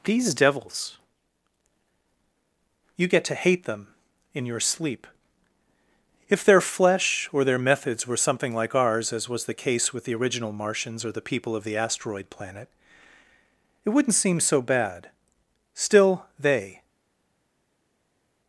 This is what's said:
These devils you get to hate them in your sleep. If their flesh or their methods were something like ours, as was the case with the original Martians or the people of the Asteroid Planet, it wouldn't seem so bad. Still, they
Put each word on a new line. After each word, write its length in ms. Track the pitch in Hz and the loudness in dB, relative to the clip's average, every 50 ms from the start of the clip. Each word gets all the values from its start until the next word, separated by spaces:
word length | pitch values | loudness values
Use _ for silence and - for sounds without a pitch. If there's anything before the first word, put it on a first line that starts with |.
| - | 0
These 300 | - 220 247 254 220 135 | 0 0 0 0 -2 2
devils 640 | - 139 139 143 131 - - - - - - - _ _ _ _ _ _ _ _ _ _ _ _ _ _ _ _ _ _ _ _ _ _ _ _ _ _ _ _ _ _ _ _ _ _ _ _ _ _ _ _ | 4 4 4 4 2 -10 -10 -12 -10 -10 -10 -14 _ _ _ _ _ _ _ _ _ _ _ _ _ _ _ _ _ _ _ _ _ _ _ _ _ _ _ _ _ _ _ _ _ _ _ _ _ _ _ _
you 100 | - 175 | -4 0
get 160 | 180 196 165 - | 2 2 2 2
to 100 | - 143 | 0 -6
hate 300 | - - 180 185 175 - | 0 2 2 2 2 -2
them 220 | - 107 104 101 - _ _ _ _ _ _ _ _ _ | -10 -10 -10 -12 -20 _ _ _ _ _ _ _ _ _
in 140 | 147 123 | -8 -6
your 120 | 120 117 110 | -6 -4 -2
sleep. 460 | - - - - 165 151 113 - - - _ _ _ _ _ _ _ _ _ _ _ _ _ _ _ _ _ _ _ _ _ _ _ | -2 -2 -2 -2 -4 -6 -6 -6 -12 -20 _ _ _ _ _ _ _ _ _ _ _ _ _ _ _ _ _ _ _ _ _ _ _
If 160 | _ 202 190 - | _ -2 2 6
their 180 | - 196 185 | 6 6 6
flesh 680 | - - - - 185 180 190 185 - - - - - - | 6 2 0 2 4 4 4 2 0 -2 -2 -4 -6 -4
or 120 | - 143 135 | -2 0 2
their 160 | 131 127 127 | 2 0 2
methods 480 | 127 131 143 139 - 143 117 110 - | 2 2 2 2 0 -6 -6 -6 -6
were 100 | 123 120 | -6 -4
something 360 | 113 - 156 131 120 - 127 113 | -2 0 0 -2 -2 -4 -6 -4
like 220 | 113 113 113 - | -4 -4 0 0
ours, 380 | 135 127 117 110 113 113 - 120 | 2 2 2 2 0 -2 -4 -6
as 160 | 113 - 120 | -6 -6 -6
was 160 | 120 113 - | -6 -6 -6
the 80 | - 110 | -8 -8
case 400 | - - 135 123 120 - - - | -4 -2 -2 0 0 -2 -2 -4
with 120 | 120 - | -6 -8
the 100 | 131 117 | -6 -4
original 360 | 113 127 127 123 120 117 107 | -2 -2 -4 -2 -4 -6 -8
Martians 540 | 104 104 107 107 110 - - 120 113 113 110 | -8 -6 -8 -6 -6 -6 -8 -8 -10 -8 -8
or 60 | 113 | -8
the 100 | - 110 | -8 -8
people 340 | - - 139 120 - 120 113 | -8 -6 -6 -6 -4 -4 -6
of 80 | 107 101 | -4 -4
the 140 | 110 107 | -4 -4
Asteroid 540 | 107 113 110 - - - 120 104 98 98 _ | -2 -2 -2 -4 -6 -6 -8 -8 -8 -10 _
Planet, 380 | - - 104 92 95 101 123 _ _ _ _ _ _ - - - - _ _ _ _ _ _ _ _ _ _ _ _ _ _ | -14 -14 -14 -14 -14 -16 -18 _ _ _ _ _ _ -20 -20 -20 -20 _ _ _ _ _ _ _ _ _ _ _ _ _ _
it 40 | 214 | 0
wouldn't 260 | 214 285 294 247 185 | 2 2 2 4 0
seem 240 | - - 196 175 160 | 2 2 2 0 2
so 220 | - - 160 139 | 2 2 2 2
bad. 480 | 123 117 135 123 113 98 90 87 - - _ _ _ _ _ _ _ _ _ _ _ _ _ | 2 2 0 0 0 -2 -6 -12 -18 -20 _ _ _ _ _ _ _ _ _ _ _ _ _
Still, 500 | - - - - 202 196 190 185 175 - _ _ - | -8 -2 6 8 8 8 8 4 0 -6 _ _ -2
they 420 | 139 147 139 113 98 98 92 - _ _ _ _ _ _ _ _ _ _ _ _ _ _ _ _ _ _ _ _ _ _ _ _ _ _ _ _ _ _ _ _ _ | 0 2 2 2 -2 -8 -16 -20 _ _ _ _ _ _ _ _ _ _ _ _ _ _ _ _ _ _ _ _ _ _ _ _ _ _ _ _ _ _ _ _ _